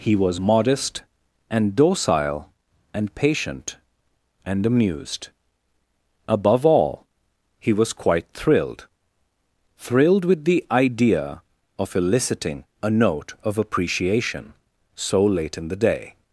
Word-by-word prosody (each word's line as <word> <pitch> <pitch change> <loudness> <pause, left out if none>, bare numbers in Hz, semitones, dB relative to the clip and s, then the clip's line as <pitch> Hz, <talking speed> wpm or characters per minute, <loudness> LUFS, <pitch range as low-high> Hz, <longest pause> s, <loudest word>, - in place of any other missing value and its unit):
He 110 -2 +2
was 90 -3 0
modest 110 +8 +1 0.5
and 105 -3 0
docile 75 - +2 0.5
and 105 -1 -5
patient 110 - -2 0.7
and 100 +2 -3
amused, 110 -11 -1 1.0
above 110 +6 +2
all 155 -2 +3 0.5
he 115 - 0
was 110 +2 +1
quite - - 0
thrilled - - 0 0.9
thrilled 165 +10 +3
with 175 -5 +1
the 175 -1 +2
idea 120 - +1 0.3
of 95 0 -6
eliciting 90 - -1 0.2
a 105 - -2
note 110 -8 0
of 110 0 -2
appreciation 95 +3 -2 0.4
so 95 - +1
late 90 -8 -1
in 80 - -9
the 95 +3 -6
day. - - 0
105 Hz, 110 wpm, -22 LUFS, 95-125 Hz, 1.0 s, all